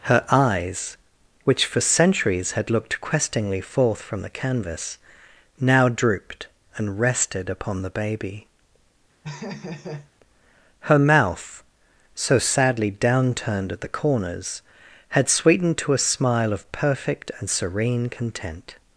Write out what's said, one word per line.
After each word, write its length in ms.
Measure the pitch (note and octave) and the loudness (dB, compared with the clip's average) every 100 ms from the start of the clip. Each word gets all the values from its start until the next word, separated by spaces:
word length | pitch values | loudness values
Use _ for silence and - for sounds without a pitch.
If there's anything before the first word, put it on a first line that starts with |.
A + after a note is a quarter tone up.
Her 200 | - A#2+ - | 4 2 4
eyes, 640 | C3 C3 F#2+ F2 F2+ - - _ _ _ _ | 4 4 0 -4 -8 -12 -14 _ _ _ _
which 220 | - B2+ | 0 0
for 160 | - B2 | 0 0
centuries 720 | - - F3 F#3+ - F2+ F#2 | 2 4 4 4 0 -2 -2
had 180 | - G2+ | -4 0
looked 300 | A2+ - - | -2 -2 -8
questingly 600 | - D#3 - A#2+ G2+ F#2+ | -2 -2 -2 -2 -2 -4
forth 400 | - - B2 G#2 | -4 0 2 0
from 200 | - G#2 | -6 -8
the 100 | F#2 | -8
canvas, 680 | - C3+ B2+ F2 D#2+ - - _ - - - _ _ | -6 -2 -2 -4 -8 -10 -14 _ -20 -20 -20 _ _
now 300 | C3 C3 B2+ | 4 6 4
drooped 580 | A#2 A#2+ F#2+ _ - - _ _ | 4 0 0 _ -18 -18 _ _
and 240 | - G#2 G2 | -8 -6 0
rested 500 | B2 B2 - F#2+ F#2+ | 0 0 -2 -4 -6
upon 340 | A2 - F#2+ | -6 -4 -4
the 80 | F#2 | -4
baby. 560 | - G#2+ G#2+ F#2+ G#2 _ _ _ _ _ _ _ _ D#3 D3 G#3 F#3+ F3+ D#3+ F3 D3+ - _ _ _ _ _ _ _ | -4 -4 -4 -6 -10 _ _ _ _ _ _ _ _ -16 -12 -12 -10 -12 -12 -12 -12 -14 _ _ _ _ _ _ _
Her 180 | - D3+ | 4 6
mouth, 640 | C#3+ D3+ G2 E2 - - _ _ _ _ _ | 8 6 4 -2 -12 -20 _ _ _ _ _
so 240 | - - B2 | -10 2 2
sadly 540 | - - C3 A#2 G#2+ | 2 2 2 2 -2
downturned 800 | G2 A#2+ C3 B2+ B2 - G2+ G2 | 0 2 4 2 0 -4 -4 -4
at 100 | F#2 | -6
the 60 | - | -8
corners, 760 | - D3+ B2+ F2+ F2+ F#2+ - _ _ - - _ | -4 0 0 -2 -6 -10 -12 _ _ -20 -20 _
had 180 | C#3+ B2+ | 0 2
sweetened 500 | - D#3+ F#3 F3 D#3+ | 2 4 4 2 0
to 160 | - | 0
a 140 | C3+ - | 0 0
smile 440 | - B2+ A#2 A2 | 0 2 2 0
of 180 | G2+ - | -2 -6
perfect 600 | - D3 C3+ - C#3+ - - | -2 -2 0 -4 -6 -8 -10
and 100 | G2 | -6
serene 640 | - F#2 G2 A#2+ A#2+ A#2+ | -4 -2 0 0 0 -2
content. 680 | - A#2+ - F#2 E2 - - _ | -4 -6 -6 -10 -12 -16 -20 _